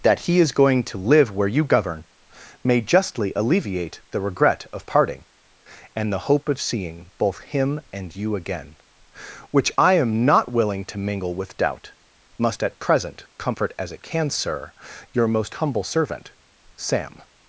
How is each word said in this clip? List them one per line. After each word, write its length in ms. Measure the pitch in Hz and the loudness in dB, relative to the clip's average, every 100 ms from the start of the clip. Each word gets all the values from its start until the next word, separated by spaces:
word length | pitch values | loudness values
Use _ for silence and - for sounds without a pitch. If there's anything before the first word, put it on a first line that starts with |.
That 180 | 113 101 | 4 2
he 180 | - 175 | 2 4
is 120 | 160 | 4
going 320 | - 135 131 | 4 4 4
to 120 | 117 101 | -2 -4
live 340 | 95 151 120 | 4 4 4
where 160 | 98 101 | 2 0
you 160 | 123 | 0
govern, 420 | 147 123 90 80 - _ _ - - - | 2 2 2 -8 -14 _ _ -20 -20 -4
may 180 | 127 123 | 2 2
justly 500 | 107 180 190 - 101 | 4 2 2 -4 -2
alleviate 640 | - 113 190 117 92 82 - _ | 0 0 0 0 -4 -6 -10 _
the 100 | 107 | -4
regret 460 | 98 92 143 85 - | -4 2 2 2 -6
of 140 | 98 - | -14 0
parting; 400 | 147 117 69 - _ _ _ - - - | 2 2 -2 -14 _ _ _ -20 -20 -10
and 160 | - 107 | -4 -2
the 140 | 95 | -2
hope 240 | - 147 - | 2 0 0
of 100 | 139 | -4
seeing 520 | - 113 87 85 87 _ | -4 -4 -6 -10 -20 _
both 180 | 101 - | -2 -2
him 400 | - 139 135 151 - | -6 -2 -2 -2 -8
and 220 | 98 92 | -12 -10
you 200 | 95 107 | -6 -4
again, 420 | 101 87 85 71 78 _ _ _ - - - - | -4 -4 -8 -10 -20 _ _ _ -20 -18 -18 0
which 200 | 143 - - | 0 2 2
I 180 | 165 | 4
am 300 | 185 120 110 | 4 2 2
not 280 | 127 180 - | 4 4 2
willing 320 | 120 107 98 | 0 0 -2
to 120 | 98 101 | -6 -6
mingle 380 | 101 101 90 | -4 -4 -4
with 220 | 87 95 - | -4 -8 -2
doubt, 380 | 85 65 - _ _ _ _ - | -2 -2 -16 _ _ _ _ -2
must 260 | 117 - | -2 0
at 160 | 104 - | -6 -4
present 480 | - 151 87 - - - | 0 0 0 -14 -20 -8
comfort 340 | - 113 101 - | -6 -4 -4 -4
as 120 | 90 | -10
it 120 | 82 | -10
can, 260 | - 165 151 | -8 -4 -4
Sir, 440 | - - 73 73 _ - - - | -4 -6 -6 -10 _ -20 -20 -10
Your 140 | 123 113 | -4 0
most 280 | 110 104 | 0 -4
humble 280 | - 156 110 | -4 -4 -4
servant, 520 | 92 160 143 65 - _ _ _ - | -4 -4 -4 -6 -12 _ _ _ -20
SAM. 480 | - - 117 73 - - _ | -14 -4 -4 -6 -18 -20 _